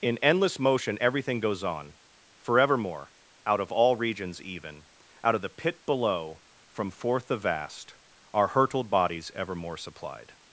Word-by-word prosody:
In 120 -1 +1
endless 180 +6 +4
motion 130 -5 +2
everything 125 +1 +1
goes 105 -4 -1
on 75 -6 -6 0.4
Forevermore; 120 -6 +2 0.3
out 105 -1 +3
of 100 - -4
all 125 +2 +5
regions, 105 -7 -4
even 80 -5 -12 0.4
Out 115 -1 +4
of - - -5
the - - -6
pit 165 0 -4
below, 85 - -1 0.3
from 105 -3 -6
forth 125 +4 -2
the - - 0
vast, - - -5 0.4
Are 105 -2 +4
hurtled 135 -3 +1
bodies 85 -2 +1
evermore 85 -3 -7
supplied. - - -12
110 Hz, 150 wpm, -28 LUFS, 90-130 Hz, 0.4 s, all